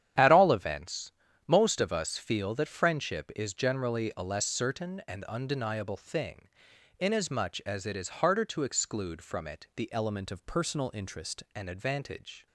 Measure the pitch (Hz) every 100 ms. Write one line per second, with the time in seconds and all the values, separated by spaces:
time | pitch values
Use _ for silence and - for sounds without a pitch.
0 | _ - 135 165 190 110 85 73 - -
1 | - _ _ _ - 175 226 - 98 85
2 | 80 - - 110 98 117 151 - 170 156
3 | - 80 - - 107 - 127 135 123 117
4 | 110 - 92 101 - - 123 - 180 190
5 | - 98 - 113 131 139 110 110 101 98
6 | - 165 110 - _ _ - - _ _
7 | 190 220 170 123 92 - - 101 104 98
8 | 90 - 165 196 220 - 135 - - 110
9 | 92 80 - 92 78 73 - - 113 113
10 | 110 101 95 95 - 170 165 151 131 107
11 | 95 - 78 - - 107 95 92 131 143
12 | - - - - _